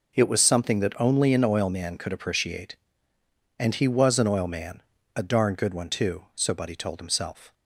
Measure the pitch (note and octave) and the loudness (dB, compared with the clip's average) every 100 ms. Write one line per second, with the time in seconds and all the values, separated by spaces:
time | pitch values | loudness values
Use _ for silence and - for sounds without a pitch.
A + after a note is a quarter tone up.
0 | _ - A#2+ A2 - B2 A#2+ G#2 G2+ - | _ 2 4 4 4 4 2 0 0 2
1 | A#2+ C#3 C#3 B2+ A#2+ G#2 F#2+ F#2 F2 E2+ | 2 4 4 4 4 2 0 -2 -6 -8
2 | G#2+ F#2+ - F2 F2 F2 F#2+ - _ _ | -8 -6 -4 -4 -4 -8 -12 -20 _ _
3 | _ _ _ _ _ _ A#2 A2 C3+ B2 | _ _ _ _ _ _ -4 0 0 4
4 | C3 B2 G#2+ G2+ F2+ E2+ E2 G2 _ _ | 4 4 2 0 -2 -6 -10 -14 _ _
5 | _ - F#2 A#2 G#2+ F#2+ G#2 F2 E2+ - | _ -8 0 2 2 0 -4 -4 -8 -2
6 | G#2 E2+ - - - F2 E2 E2 F#2 E2 | -2 -4 -14 -6 -4 -4 -8 -8 -10 -10
7 | E2+ - E2 - - _ | -6 -4 -4 -12 -20 _